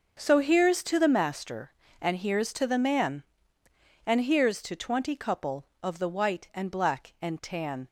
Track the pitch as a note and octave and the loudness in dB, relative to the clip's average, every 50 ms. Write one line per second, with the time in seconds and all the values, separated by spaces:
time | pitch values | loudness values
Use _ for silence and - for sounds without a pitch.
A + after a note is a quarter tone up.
0 | _ _ _ - - - D4 C#4+ C#4 C#4+ E4 F4 F4 F4+ F4+ - - - E4 E4 | _ _ _ -8 2 4 4 4 6 4 4 6 6 4 4 0 -2 -2 2 4
1 | E4 D4+ C4+ G#3 E3 D3 C#3+ - - - B2 A2 A#2 - _ _ _ _ _ _ | 4 4 4 4 2 0 -2 -6 -10 -10 -10 -10 -10 -14 _ _ _ _ _ _
2 | - F3 F3+ F3+ F#3+ G#3 G3 G#3 A3+ - - - C4+ A#3 B3+ B3 B3 C4+ C#4+ C#4 | -2 -2 -2 0 -2 0 0 0 0 -2 -2 -4 -2 0 0 0 2 2 2 2
3 | G3+ C3+ C#3 D3 - _ _ _ _ _ _ _ _ _ _ _ _ _ _ _ | 0 0 -2 -6 -12 _ _ _ _ _ _ _ _ _ _ _ _ _ _ _
4 | _ A3 A3+ A#3+ B3 B3+ D#4+ D4+ C4+ A3+ G3+ - - - E3+ - - - A#3 C4 | _ 0 0 2 2 2 2 4 4 2 0 -2 -8 -10 -10 -10 -6 -4 -2 -2
5 | B3+ D4+ D4 - - A#3 F#3 - - C#3+ C3+ C#3 - _ _ _ - F#3 E3+ E3+ | -2 -4 -6 -6 -4 -4 -4 -2 -4 -6 -6 -6 -10 _ _ _ -6 -6 -4 -2
6 | F#3 F3 F3 G3 G#3 G#3+ F#3 F3 - _ - F#3 F#3+ F#3 - F#3 F#3 D#3+ C#3 C3+ | -4 -4 -2 0 0 0 -2 -4 -10 _ -8 -8 -8 -6 -2 0 0 0 0 -2
7 | _ - _ _ - E3+ D#3+ D#3+ - - F#3 E3+ D#3+ D3 C#3 C3 C3 _ | _ -20 _ _ -6 -6 -6 -6 -8 -10 -8 -6 -6 -6 -6 -8 -8 _